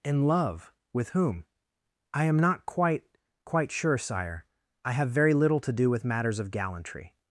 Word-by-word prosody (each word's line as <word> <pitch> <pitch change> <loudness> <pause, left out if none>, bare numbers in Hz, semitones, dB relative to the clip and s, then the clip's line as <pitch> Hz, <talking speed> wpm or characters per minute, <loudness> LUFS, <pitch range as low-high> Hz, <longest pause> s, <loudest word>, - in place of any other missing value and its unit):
"In 145 0 +1
love! 150 - 0 0.2
with 120 -1 -2
whom?" 155 - -1 0.7
"I 150 +2 +1
am 155 -1 +3
not 175 +3 +3
quite 170 -4 0 0.4
quite 165 -4 0
sure, 155 -6 +1
sire; 85 -5 -6 0.4
I 125 - -2
have 135 -1 0
very 150 +3 +5
little 155 +1 +4
to 130 - -4
do 125 +2 +3
with 120 -2 -1
matters 115 -2 -1
of 105 -3 -5
gallantry." 95 -4 -8
135 Hz, 175 wpm, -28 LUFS, 110-155 Hz, 0.7 s, very